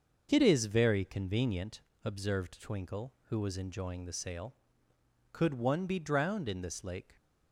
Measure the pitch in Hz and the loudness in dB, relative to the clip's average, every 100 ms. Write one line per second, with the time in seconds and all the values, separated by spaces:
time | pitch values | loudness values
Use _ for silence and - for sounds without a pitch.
0 | _ _ - 294 262 139 110 110 117 101 | _ _ 2 6 8 6 4 6 6 4
1 | 92 101 95 107 127 90 101 - _ _ | 0 -4 0 2 2 0 -4 -10 _ _
2 | - 98 101 98 87 - - 104 90 101 | -8 -4 -2 -2 -4 -12 -8 -6 -6 -8
3 | 127 _ _ 113 101 92 92 92 92 90 | -8 _ _ -2 -2 -4 -6 -6 -6 -6
4 | 90 - 95 85 104 _ _ _ _ _ | -8 -8 -8 -8 -10 _ _ _ _ _
5 | _ _ _ - 165 131 120 156 185 185 | _ _ _ -2 0 2 0 0 -2 -4
6 | 147 143 160 214 127 92 90 - 95 90 | 0 0 0 -2 -4 -4 -6 -8 -8 -8
7 | - _ _ _ _ | -10 _ _ _ _